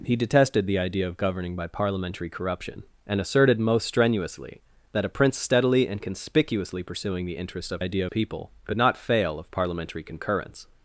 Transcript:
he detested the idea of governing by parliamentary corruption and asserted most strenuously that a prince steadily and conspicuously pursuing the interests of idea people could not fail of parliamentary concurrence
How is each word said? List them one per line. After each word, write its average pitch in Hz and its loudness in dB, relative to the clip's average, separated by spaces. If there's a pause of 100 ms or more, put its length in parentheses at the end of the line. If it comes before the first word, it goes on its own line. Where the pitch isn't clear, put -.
he 120 2
detested 120 4
the 98 0
idea 92 0
of 87 -6
governing 90 -2
by 85 -6
parliamentary 92 -4
corruption - -6 (220)
and 101 0
asserted 131 4
most 113 2
strenuously 104 0 (340)
that 101 0
a 98 -4
prince 139 2
steadily 127 4
and 101 -6
conspicuously 95 -2
pursuing 90 -4
the 87 -6
interests 90 -8
of 90 -4
idea 92 -2
people 90 -4 (140)
could 98 -4
not 120 4
fail 90 0
of 80 -14
parliamentary 85 -2
concurrence - -6 (180)